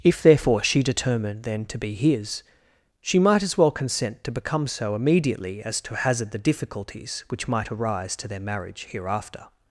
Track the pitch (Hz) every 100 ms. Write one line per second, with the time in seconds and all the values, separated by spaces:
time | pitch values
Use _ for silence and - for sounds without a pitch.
0 | 175 - 160 147 139 107 - 139 131 120
1 | 131 120 104 104 117 107 110 117 107 104
2 | 147 123 104 - _ _ _ _ _ _
3 | - 185 196 208 190 - 156 - 131 -
4 | 113 - - 123 - 156 143 - 107 107
5 | 135 175 143 - 92 101 107 110 - 113
6 | 131 120 107 110 127 147 - 101 101 -
7 | - - - 120 - 117 101 107 113 98
8 | 92 - 104 98 101 104 90 98 - 98
9 | 92 107 - - - _ _